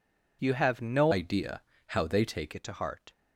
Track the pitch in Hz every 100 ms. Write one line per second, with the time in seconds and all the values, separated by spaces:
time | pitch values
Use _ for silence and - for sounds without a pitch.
0 | _ _ _ _ 131 131 139 120 117 131
1 | 151 101 85 98 76 - _ _ - 98
2 | 85 98 110 - 76 95 - 98 80 -
3 | - _ _